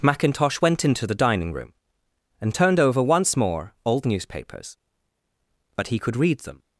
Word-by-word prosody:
Mackintosh 145 +1 +1
went 170 -1 +3
into 125 -6 +1
the 110 -1 -3
dining 100 -8 0
room - - -12 0.7
and 110 0 -3
turned 180 +6 +3
over 130 -3 +4
once 170 +6 +3
more 95 - -2
old 120 +4 0
newspapers. 100 -7 -7 1.0
But - - -4
he 115 - -2
could 120 +1 -5
read 155 +1 +1
them. - - -16
130 Hz, 160 wpm, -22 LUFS, 110-155 Hz, 1.0 s, over